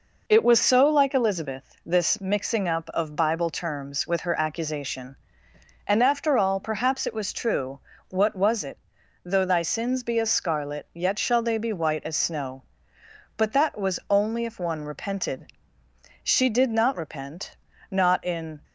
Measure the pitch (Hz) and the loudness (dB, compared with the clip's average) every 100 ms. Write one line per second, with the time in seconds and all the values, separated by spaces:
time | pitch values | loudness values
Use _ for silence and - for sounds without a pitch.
0 | _ _ _ 214 240 233 - 254 294 302 | _ _ _ 4 6 4 4 4 6 4
1 | 277 269 226 180 147 131 _ - - 175 | 2 2 0 0 -6 -8 _ -20 0 0
2 | 170 - 190 208 - 220 180 165 - - | 2 -4 -2 -2 0 -2 0 -2 -2 -4
3 | 156 151 156 165 170 - 170 143 139 139 | -4 0 0 2 -2 -2 -4 -4 -6 -6
4 | - 170 175 160 156 160 151 147 135 - | -2 -2 -2 -2 -2 -2 -4 -4 -6 -8
5 | 127 139 _ _ _ - - _ - 208 | -10 -16 _ _ _ -20 -20 _ 0 2
6 | 254 285 311 262 190 233 220 202 247 277 | 4 2 0 2 2 0 -4 -2 0 0
7 | 247 220 202 - 233 165 131 139 - - | -4 -4 -6 -4 0 0 -2 -8 -16 -20
8 | _ 185 208 185 202 226 147 - _ _ | _ 2 2 4 0 0 -6 -10 _ _
9 | _ _ 180 190 185 175 170 - 240 254 | _ _ 0 0 4 2 2 -2 -2 -2
10 | 240 233 220 - 175 151 143 147 - 170 | 0 0 0 0 0 -2 -2 -6 -8 -2
11 | 175 208 - 240 233 220 226 180 160 156 | -2 0 0 2 2 -2 -2 0 0 0
12 | 165 156 - 156 135 131 _ _ _ _ | -4 -4 -2 -2 -4 -8 _ _ _ _
13 | - - _ - 214 269 302 - 190 175 | -20 -20 _ -2 2 2 0 0 -2 -2
14 | _ 202 214 233 233 226 175 156 147 147 | _ 2 2 -2 -4 -4 -4 -2 -6 -6
15 | - 196 - 135 156 _ _ _ _ _ | -6 -4 -4 -6 -10 _ _ _ _ _
16 | - - - - 254 220 262 220 240 220 | -20 -12 -4 0 2 4 2 4 2 0
17 | 160 143 139 165 - - _ _ - 190 | -6 -8 -8 -10 -14 -16 _ _ -4 0
18 | 180 180 180 170 160 151 _ | 2 2 0 -4 -6 -10 _